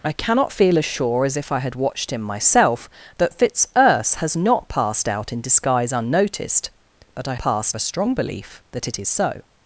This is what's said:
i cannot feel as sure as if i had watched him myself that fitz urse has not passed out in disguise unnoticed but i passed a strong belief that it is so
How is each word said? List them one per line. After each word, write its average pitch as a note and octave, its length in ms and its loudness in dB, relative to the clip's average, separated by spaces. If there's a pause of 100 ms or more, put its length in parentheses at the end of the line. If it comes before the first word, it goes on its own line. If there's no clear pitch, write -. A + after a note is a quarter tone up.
i D3+ 80 -2
cannot - 400 0
feel F#3 260 4
as D#3 80 2
sure B2 400 0
as C3+ 120 -2
if C#3+ 140 -6
i C#3 80 0
had B2+ 160 -4
watched - 360 -4
him A#2+ 100 -4
myself A#2 680 2 (280)
that - 160 0
fitz - 340 0 (100)
urse F3 380 4
has D#3+ 200 -4
not G3+ 320 0
passed A2 400 -2
out G#2 240 -4
in A#2+ 100 -6
disguise B2 500 0
unnoticed C3 800 -2 (440)
but - 120 -8
i C3 100 -4
passed A2+ 400 -2
a A2 60 -6
strong G#3+ 340 -2
belief G2 460 -6 (120)
that - 160 -6
it - 100 -6
is G3+ 100 -8
so - 340 -2 (240)